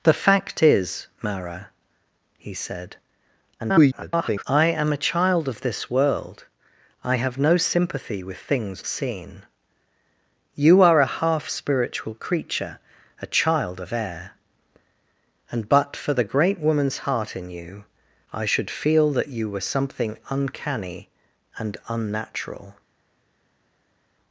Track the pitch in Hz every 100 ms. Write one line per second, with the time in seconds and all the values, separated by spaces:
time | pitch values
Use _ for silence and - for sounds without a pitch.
0 | - - - 196 - - 156 110 90 -
1 | - _ 107 98 87 87 101 _ _ _
2 | _ _ _ _ 110 95 - 90 90 -
3 | _ _ _ _ _ _ 113 190 143 -
4 | 95 170 139 101 - 143 165 165 151 147
5 | - 175 185 180 139 117 127 - - 127
6 | 143 92 87 98 - _ _ _ _ _
7 | 127 123 127 127 147 175 - 175 180 -
8 | - 101 92 90 - 135 104 95 - -
9 | 135 98 82 87 - _ _ _ _ _
10 | _ _ _ _ _ - 147 190 175 160
11 | 131 - 165 156 - - - 131 120 -
12 | - 110 - 170 147 - 87 - _ -
13 | _ _ - - 160 160 98 90 92 117
14 | 101 82 92 _ _ _ _ _ _ _
15 | _ _ _ _ _ 120 107 143 139 -
16 | - 127 107 139 180 190 156 151 139 -
17 | - 123 107 98 90 87 85 101 - _
18 | _ _ _ - 107 - 101 - 151 156
19 | 151 131 131 120 107 101 - 139 139 -
20 | 113 107 - 135 139 - 156 131 92 90
21 | 101 _ _ _ _ - 110 101 - 113
22 | 107 107 - - - - 101 - _ _
23 | _ _ _ _ _ _ _ _ _ _
24 | _ _ _